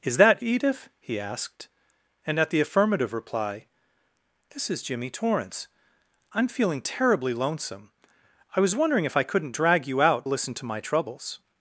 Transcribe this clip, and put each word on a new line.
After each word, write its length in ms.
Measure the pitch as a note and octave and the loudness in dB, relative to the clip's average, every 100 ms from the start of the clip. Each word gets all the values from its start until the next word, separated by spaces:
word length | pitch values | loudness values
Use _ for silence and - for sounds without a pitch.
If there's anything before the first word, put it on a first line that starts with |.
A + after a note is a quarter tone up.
"Is 140 | - B2 | -2 6
that 260 | G#3+ G#3 | 6 6
Edith?" 500 | A#3 B3 C#4 C4 - _ | 0 0 0 -2 -10 _
he 200 | - G#2+ | -6 -6
asked, 500 | G2+ A#2 - _ - _ _ _ _ _ | -4 -8 -10 _ -20 _ _ _ _ _
and 140 | - D#3 | -4 0
at 100 | D3+ | 0
the 120 | D#3 | 2
affirmative 520 | D3 G3 G#3+ G3+ A#2 | 2 2 2 2 -2
reply, 540 | A2+ - A2+ G#2 G2+ _ _ _ _ _ _ _ _ _ | -4 -6 -4 -4 -6 _ _ _ _ _ _ _ _ _
"this 160 | C#4 - | -12 -8
is 140 | F3 | -6
Jimmy 300 | - A#2+ B2+ | -6 -6 -8
Torrance. 560 | - A3+ G3 F#2+ - - _ _ _ _ _ _ | -4 -2 -2 -4 -12 -16 _ _ _ _ _ _
I'm 160 | G3+ B3 | -2 -2
feeling 340 | - G#3 C#3 | 0 0 -2
terribly 540 | - - B3+ F#3 B2+ | -8 0 2 2 0
lonesome. 560 | A#2 C3+ D#3+ - G2+ G#2 _ _ _ _ _ _ | -2 -2 -4 -10 -12 -16 _ _ _ _ _ _
I 60 | - | 0
was 140 | F#3+ | 2
wondering 300 | A3 D#4+ C4 | 2 2 2
if 100 | D3 | 2
I 80 | - | 0
couldn't 320 | - G3 D3+ | 0 -2 -2
drag 320 | A#2 E3 F3 C3+ | 0 4 4 2
you 140 | C3 | 4
out 240 | D#3 B2+ C3+ | 4 4 -2
listen 260 | C3+ - | -4 -4
to 100 | A#2+ | -8
my 140 | A#2+ G#2+ | -8 -8
troubles?" 600 | - D#3 C3 B2+ - - _ _ | -2 -2 -2 -10 -14 -14 _ _